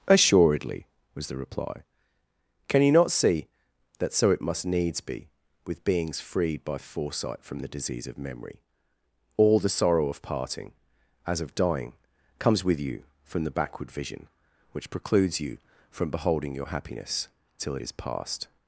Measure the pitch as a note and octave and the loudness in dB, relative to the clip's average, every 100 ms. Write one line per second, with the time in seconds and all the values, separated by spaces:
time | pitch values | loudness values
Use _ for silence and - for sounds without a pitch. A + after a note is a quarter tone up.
0 | - F#3+ - F#2+ E2 D2 - G1+ - _ | 6 6 8 8 8 4 -4 -10 -12 _
1 | _ - C#2+ C2+ C2 - - - - _ | _ -12 -8 -8 -8 -6 -8 -10 -16 _
2 | _ _ _ _ _ _ - C#3 C#3 D#3 | _ _ _ _ _ _ 0 4 6 6
3 | F3 - A2+ E2 - _ _ _ _ _ | 4 2 2 2 -4 _ _ _ _ _
4 | F2+ - G#2+ F#2 D#2+ F2 F2+ F2+ E2+ - | -4 2 2 2 -2 -4 -2 0 0 -4
5 | - A#1+ - _ _ _ - E2+ - F2 | -8 -10 -12 _ _ _ -10 -4 0 0
6 | D#2+ - - G2 E2 D2+ - C#2 - - | -2 -6 -6 -2 -2 -2 -6 -8 -8 -8
7 | D2 - C2 - - C#2 C2+ C#2+ C#2 B1 | -6 -6 -8 -10 -10 -10 -8 -8 -8 -8
8 | B1 A#1+ C#2 A#1+ G1+ - _ _ _ _ | -10 -10 -10 -10 -14 -16 _ _ _ _
9 | _ _ _ - G#2+ G#2+ G2 - F2+ E2+ | _ _ _ 4 6 6 4 2 2 4
10 | C#2+ C#2+ - C#2+ B1+ - G1+ _ _ _ | 2 -4 -6 -6 -4 -8 -12 _ _ _
11 | _ _ - E2+ D2+ - F2+ D2+ A#1+ - | _ _ -6 -4 -4 0 0 0 -4 -14
12 | _ _ _ _ A#2 G#2 F#2 D2+ C#2 A1+ | _ _ _ _ 2 2 2 0 0 -8
13 | - _ _ F2 D#2 C#2+ D2+ - D2 C#2+ | -12 _ _ -4 -2 -2 -4 -6 -10 -8
14 | C#2+ - - _ _ _ _ - - F#2 | -10 -12 -18 _ _ _ _ -12 -8 -10
15 | - G#2 F#2+ - C#2+ G#1+ _ _ _ - | 2 4 4 0 -8 -10 _ _ _ -6
16 | E2+ E2+ F2 D#2+ D2 C2+ C#2 D#2+ - A1+ | -4 -2 0 0 -2 -8 -6 -8 -8 -12
17 | G1+ - - _ _ _ - C2+ A#1+ - | -8 -8 -8 _ _ _ -8 -6 -8 -10
18 | - G1+ G1+ - - _ | -8 -6 -8 -12 -12 _